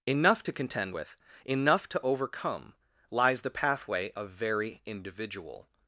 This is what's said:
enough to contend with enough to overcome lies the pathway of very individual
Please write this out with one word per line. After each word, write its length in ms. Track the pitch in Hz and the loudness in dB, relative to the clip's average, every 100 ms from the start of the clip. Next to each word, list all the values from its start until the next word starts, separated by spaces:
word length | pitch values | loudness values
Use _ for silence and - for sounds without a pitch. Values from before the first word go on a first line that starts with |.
| - | 0
enough 360 | 139 175 226 | 4 6 4
to 100 | - | -2
contend 420 | 143 127 117 95 | -4 -4 -2 -4
with 260 | 90 76 - - - | -4 -8 -14 -20 -16
enough 440 | - 135 139 185 - | -4 2 4 4 2
to 100 | 170 | -2
overcome 720 | 131 135 135 - 170 90 57 _ _ _ _ | 0 0 -2 -4 -4 -4 -10 _ _ _ _
lies 300 | 117 127 127 | 4 4 4
the 80 | 127 | -2
pathway 640 | - 143 139 - 92 95 | 0 0 0 0 0 0
of 160 | 104 101 | -6 -10
very 520 | 90 110 107 107 - - | -4 0 0 -2 -6 -10
individual 840 | 104 92 92 107 98 78 52 - _ | -8 -8 -8 -8 -8 -10 -14 -18 _